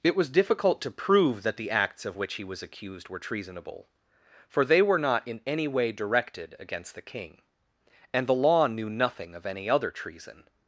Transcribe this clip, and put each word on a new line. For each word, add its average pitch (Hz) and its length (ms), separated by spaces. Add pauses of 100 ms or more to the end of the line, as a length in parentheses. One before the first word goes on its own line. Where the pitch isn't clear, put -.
It 165 120
was 175 140
difficult 180 520
to 120 100
prove 147 520
that 110 140
the 110 120
acts 101 360
of 98 120
which 98 200
he 101 100
was 95 180
accused 92 460
were 92 100
treasonable, 92 720 (580)
for 139 180
they 160 160
were 196 180
not 131 280
in 113 180
any 151 220
way 123 260
directed 104 680
against 90 360
the 90 60
king; 85 400 (720)
and 127 140
the 131 80
law 151 320
knew 110 220
nothing 107 460
of 87 100
any 98 240
other 131 220
treason. - 580 (180)